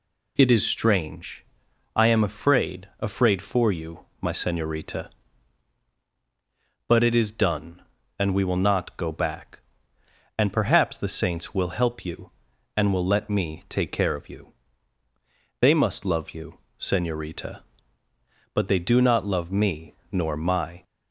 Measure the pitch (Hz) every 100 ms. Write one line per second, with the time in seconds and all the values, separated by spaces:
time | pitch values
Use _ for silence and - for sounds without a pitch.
0 | _ _ _ - 127 113 - - 113 98
1 | 78 82 - - _ _ _ _ _ -
2 | 113 113 104 - - 135 85 90 92 _
3 | 107 - 120 98 - 123 117 85 80 82
4 | _ _ 87 85 90 85 80 78 - 85
5 | - _ _ _ _ _ _ _ _ _
6 | _ _ _ _ _ _ _ _ _ 117
7 | 117 117 107 - 92 76 80 82 _ _
8 | _ - 98 95 92 90 98 98 - -
9 | 85 78 82 80 - - _ _ _ _
10 | _ _ _ - 104 110 104 165 127 -
11 | 101 - 95 85 - 98 90 - 123 120
12 | 90 82 95 _ _ _ _ - 104 95
13 | 90 101 - 104 82 78 _ - 85 -
14 | 87 73 - 69 - _ _ _ _ _
15 | _ _ _ _ _ _ 131 160 110 -
16 | 98 82 80 80 78 - _ _ - 92
17 | 85 78 78 78 - - _ _ _ _
18 | _ _ _ _ _ - 101 95 87 120
19 | 127 117 101 92 85 98 104 78 80 _
20 | _ 92 80 76 82 90 80 85 _ _
21 | _